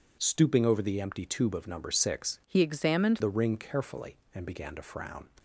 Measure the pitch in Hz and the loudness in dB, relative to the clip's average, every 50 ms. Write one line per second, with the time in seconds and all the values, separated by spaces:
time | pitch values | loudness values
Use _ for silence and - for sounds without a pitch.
0 | _ _ _ _ - - - - 160 143 - 123 117 117 110 101 98 104 98 101 | _ _ _ _ -2 -2 4 6 6 6 6 4 6 6 4 4 2 -2 -2 -2
1 | 98 98 - - 90 - - - 127 110 92 85 - - 87 82 - 80 - - | -4 -4 -6 -6 -6 -6 -2 0 0 0 0 -2 -6 -8 -10 -8 -6 -4 -2 0
2 | - 104 80 - - - - - _ _ - 190 170 151 151 147 - 156 160 175 | 0 0 -2 -2 -6 -8 -8 -10 _ _ 2 2 2 2 0 -2 0 2 2 2
3 | 196 220 226 - - 104 95 110 113 117 110 110 - - - 143 131 - - 120 | 2 2 2 2 0 0 2 2 2 2 0 -2 -4 -4 -4 -4 -4 -4 -10 -12
4 | - - - _ _ _ _ 95 87 - 92 - 76 73 76 - - - - - | -12 -12 -14 _ _ _ _ -10 -8 -8 -8 -8 -10 -10 -10 -12 -14 -10 -10 -10
5 | - - - - - - _ - | -10 -10 -12 -14 -16 -18 _ -20